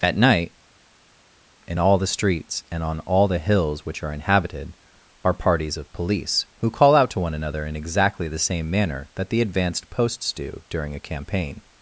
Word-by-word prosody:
At - - +3
night, 85 0 +5 1.1
in 85 +1 -5
all 95 +2 +5
the 95 - -1
streets, 95 -5 -1
and 85 -1 -4
on 80 -1 -4
all 95 +2 +4
the 90 -2 0
hills 80 -4 0
which - - -7
are 75 - -5
inhabited, 90 +4 0 0.5
are - - +3
parties 80 -4 0
of - - -12
police, 90 +2 0
who 115 -1 0
call 145 +3 +7
out 130 -7 +5
to 95 - -3
one 85 -3 -2
another 75 0 -5
in 75 - -6
exactly 85 +3 0
the 80 +1 -6
same 85 -2 0
manner 80 -7 -1
that 95 - -5
the 115 +1 +2
advanced 90 -5 -2
posts 115 -1 0
do - - -10
during 75 -3 -5
a - - -11
campaign. 85 -8 -5
85 Hz, 190 wpm, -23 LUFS, 80-100 Hz, 1.1 s, call